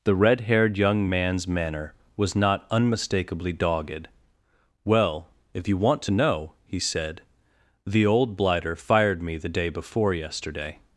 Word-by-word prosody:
The 100 Hz, -, +3 dB
red 115 Hz, +6 st, +5 dB
haired 110 Hz, -2 st, +3 dB
young 100 Hz, -1 st, +2 dB
man's 90 Hz, 0 st, -1 dB
manner 80 Hz, -4 st, -4 dB, 0.2 s
was 100 Hz, -2 st, -1 dB
not 100 Hz, -1 st, +2 dB
unmistakably 100 Hz, -7 st, 0 dB
dogged. 80 Hz, -1 st, -3 dB, 0.8 s
"Well, 100 Hz, -7 st, +2 dB, 0.3 s
if 90 Hz, -, -8 dB
you 100 Hz, -2 st, +1 dB
want 145 Hz, +10 st, +2 dB
to -, -, -2 dB
know," 80 Hz, -6 st, +1 dB
he -, -, -7 dB
said, 80 Hz, 0 st, -3 dB, 0.6 s
"the 105 Hz, +2 st, +3 dB
old 110 Hz, 0 st, +3 dB
blighter 85 Hz, -4 st, 0 dB
fired 100 Hz, 0 st, +2 dB
me 80 Hz, -1 st, -6 dB
the 80 Hz, -, -7 dB
day 85 Hz, 0 st, -2 dB
before 95 Hz, +5 st, -2 dB
yesterday." 80 Hz, -2 st, -7 dB
95 Hz, 150 wpm, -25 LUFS, 85-105 Hz, 0.8 s, red